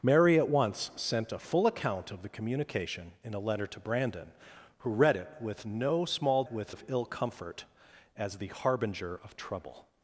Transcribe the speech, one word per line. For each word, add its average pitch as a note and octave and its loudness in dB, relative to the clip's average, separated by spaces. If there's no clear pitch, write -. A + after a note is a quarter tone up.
Mary D#3+ 8
at D3 4
once C3+ 2
sent - -2
a G#2 -4
full F#3 2
account G2 0
of F#2 -10
the G2+ -10
communication G#2 -4
in A2 -8
a G2+ -4
letter G#2 -2
to - -14
Brandon, G#2+ -2
who B2+ -4
read C3 6
it F#2 -8
with G#2+ -6
no C3+ 0
small C3+ 2
with G#2+ -6
of - -14
ill B2+ 0
comfort - -6
as G2+ -4
the G2+ -6
harbinger F#2+ -2
of - -18
trouble. - -10